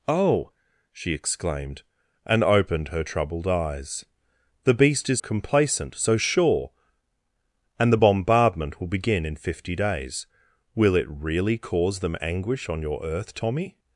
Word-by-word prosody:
"Oh!" 170 +5 +2 0.4
she - - -4
exclaimed 70 -1 -4 0.4
and 110 0 +4
opened 85 -7 +3
her 80 +2 -4
troubled 85 +4 -5
eyes. 75 -7 -3 0.6
"The 130 - +6
beast 140 +1 +4
is 125 -3 +1
complacent, 115 - 0
so 110 0 +3
sure! 110 - +2 1.1
And 115 0 +3
the - - +7
bombardment 105 -5 +4
will 90 - -6
begin 100 -1 -1
in 75 -1 -6
fifty 90 - -7
days! 90 -11 -3 0.5
Will 105 -4 +5
it - - +2
really 80 +8 -2
cause 95 -3 -2
them 85 -3 -3
anguish 95 - -4
on 80 -1 -5
your 75 -1 -5
Earth, 80 +7 -6
Tommy?" 140 +12 -4
95 Hz, 140 wpm, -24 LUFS, 80-115 Hz, 1.1 s, the